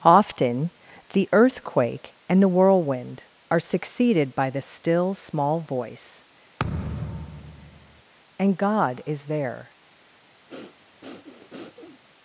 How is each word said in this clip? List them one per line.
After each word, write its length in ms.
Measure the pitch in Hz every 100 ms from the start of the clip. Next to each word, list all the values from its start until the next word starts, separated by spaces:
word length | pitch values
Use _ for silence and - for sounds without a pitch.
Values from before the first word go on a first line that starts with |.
Often 680 | 165 180 214 - 127 120 165 _ - - _
the 160 | 196 185
earthquake 840 | 202 254 - - - 120 131 - _ -
and 140 | 185
the 60 | 196
whirlwind 760 | 180 190 190 151 127 127 127 - _ _
are 80 | 170
succeeded 760 | - 175 - - 240 180 139
by 160 | 135 135
the 120 | 135
still, 520 | - - 160 170 185
small 460 | 196 - 151 143 165
voice, 680 | 156 127 117 117 - - _ _ _ _ - - - - - - - - - - - - - - _ _ _ -
and 180 | 196 180
God 440 | 196 214 143 127 -
is 180 | 147
there. 500 | 143 151 131 117 123 _ _ _ _ _ _ _ _ - - _ _ _ - - 302 - - - 339 - 349 277 _ _